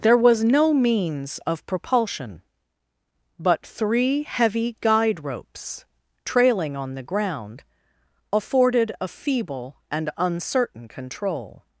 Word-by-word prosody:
There 230 +2 +7
was 235 -2 +6
no 295 +7 +5
means 185 - 0
of 165 -1 -3
propulsion, 185 - -2 1.0
but - - +2
three 250 +6 0
heavy 230 -3 0
guide 220 -6 +3
ropes, 135 -5 -8 0.4
trailing 220 - +3
on 135 -1 -6
the 135 - -8
ground, 155 - -4 0.7
afforded 245 +1 +3
a 185 - -3
feeble 150 - -4 0.2
and 155 0 -2
uncertain 175 - -1
control. 130 - -7
210 Hz, 105 wpm, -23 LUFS, 145-240 Hz, 1.0 s, There